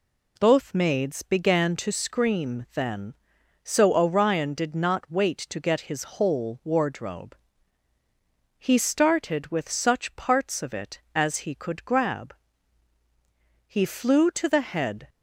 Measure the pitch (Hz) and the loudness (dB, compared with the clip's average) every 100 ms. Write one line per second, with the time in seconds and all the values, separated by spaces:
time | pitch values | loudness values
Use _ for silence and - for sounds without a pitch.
0 | _ _ _ _ 208 269 - 185 175 135 | _ _ _ _ 6 6 4 0 2 2
1 | 135 - - 190 190 175 170 170 - - | -2 -6 -2 0 2 4 2 0 -4 -6
2 | - - 233 196 135 120 117 - 127 104 | -6 -2 0 0 -4 -6 -6 -4 -4 -6
3 | 101 - _ _ _ _ - - 196 170 | -10 -14 _ _ _ _ -4 4 6 6
4 | 170 185 208 180 147 143 160 160 175 185 | 2 2 2 2 -2 -4 -4 -2 0 -2
5 | - 170 202 - - 160 170 160 - 147 | -2 -2 -2 -2 -10 -6 -2 -2 -4 -10
6 | - - 202 139 113 120 160 160 147 131 | -10 0 0 2 -4 -8 -2 0 0 -4
7 | 110 87 101 - _ _ _ _ _ _ | -10 -10 -14 -20 _ _ _ _ _ _
8 | _ _ _ _ _ _ - 254 - - | _ _ _ _ _ _ 2 2 2 2
9 | 302 330 - 151 143 165 - - 240 247 | 2 2 -2 -8 -4 -6 -4 -2 0 0
10 | - - - 254 - - 139 101 101 - | -6 -8 0 0 0 -8 -6 -8 -10 -16
11 | _ - 151 - 165 143 - 165 - 254 | _ 0 0 -2 -8 -8 -8 -8 -2 0
12 | 220 104 - - _ _ _ _ _ _ | 0 -6 -12 -20 _ _ _ _ _ _
13 | _ _ _ _ _ _ _ 214 185 - | _ _ _ _ _ _ _ -2 -2 -2
14 | 240 285 339 - 330 302 247 175 123 107 | 2 4 4 2 0 0 0 -4 -4 -6
15 | - _ | -14 _